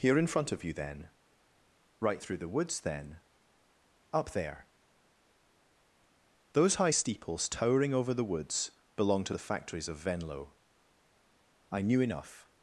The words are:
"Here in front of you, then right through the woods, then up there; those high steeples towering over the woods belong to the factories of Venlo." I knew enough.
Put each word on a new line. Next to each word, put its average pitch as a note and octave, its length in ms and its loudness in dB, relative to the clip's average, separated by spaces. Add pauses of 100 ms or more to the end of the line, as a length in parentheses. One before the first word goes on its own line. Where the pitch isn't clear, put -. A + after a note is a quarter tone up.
"Here B2+ 160 6
in E3 80 6
front D#3+ 260 0
of - 120 -4
you, D#2+ 100 -4
then D2 380 -8 (880)
right G#2 240 0
through F#2 160 -6
the E2 100 -6
woods, D3 320 -2
then D2+ 400 -6 (920)
up D#3 160 0
there; D2+ 400 -6 (1800)
those F3+ 220 6
high E3+ 180 4
steeples - 580 -2
towering C3+ 460 2
over B2+ 180 2
the A#2+ 100 0
woods E2 500 -4 (220)
belong G2+ 300 4
to - 80 -4
the F#2+ 80 0
factories - 500 -6
of D#2+ 100 -6
Venlo." D#2+ 560 -6 (1160)
I G2 120 -2
knew A#2+ 180 4
enough. G#2 500 -4 (140)